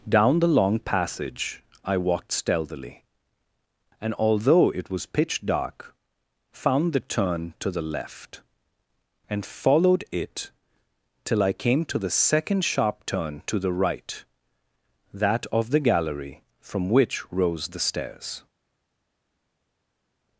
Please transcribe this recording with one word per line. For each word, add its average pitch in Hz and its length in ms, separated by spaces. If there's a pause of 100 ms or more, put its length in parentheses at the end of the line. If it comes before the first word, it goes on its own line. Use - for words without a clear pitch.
Down 110 300
the 170 80
long 113 320
passage - 840 (220)
I 98 120
walked 90 340
stealthily, 76 720 (960)
and 110 140
although 110 560
it 90 180
was 92 160
pitch - 400
dark, 76 480 (580)
found 147 420
the 139 60
turn 87 600
to - 100
the 85 140
left, - 580 (880)
and 104 160
followed 175 680
it - 380 (760)
till 104 200
I 95 100
came 135 320
to - 140
the 95 100
second 170 560
sharp - 400
turn 78 400
to 107 140
the 92 120
right, 90 540 (880)
that 104 380
of 113 180
the 143 100
gallery 80 640 (180)
from 92 300
which 120 420
rose 87 360
the 90 120
stairs. - 640 (2000)